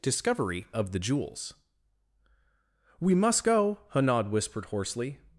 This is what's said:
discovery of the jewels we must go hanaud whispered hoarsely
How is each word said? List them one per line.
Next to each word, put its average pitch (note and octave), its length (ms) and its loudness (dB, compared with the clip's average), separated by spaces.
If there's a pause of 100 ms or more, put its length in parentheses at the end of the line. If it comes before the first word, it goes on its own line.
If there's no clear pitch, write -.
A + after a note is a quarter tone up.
discovery B2 720 -2
of G#2+ 180 -2
the F#2+ 80 -2
jewels A#2+ 540 -4 (1500)
we F3+ 160 4
must A3 300 2
go G#3 360 2 (100)
hanaud A#2+ 400 2
whispered G#2+ 360 -2
hoarsely A#2+ 540 -6 (180)